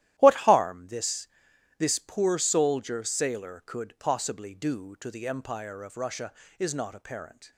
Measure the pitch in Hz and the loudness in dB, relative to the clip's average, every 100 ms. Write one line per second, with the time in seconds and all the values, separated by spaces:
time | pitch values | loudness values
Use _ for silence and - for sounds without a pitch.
0 | _ _ 277 - - 156 90 90 90 117 | _ _ 8 8 6 6 6 -6 -12 -6
1 | - - - _ _ _ _ _ 156 - | -6 -6 -12 _ _ _ _ _ -2 -2
2 | - - 190 175 - 165 147 135 117 117 | -4 0 2 2 2 4 4 2 -4 -6
3 | 110 - 143 113 95 90 - 120 110 - | -4 -2 -2 -2 -8 -14 -10 -10 -10 -4
4 | - 127 - 104 101 95 151 117 95 101 | -2 -2 -2 -8 -12 -6 -4 -4 -8 -12
5 | 123 113 120 131 123 113 107 98 101 120 | -12 -8 -6 -6 -8 -8 -8 -12 -12 -8
6 | 123 - 117 - - _ 180 143 104 101 | -8 -6 -12 -14 -20 _ -6 -4 -6 -10
7 | - 117 80 - - | -12 -12 -12 -16 -20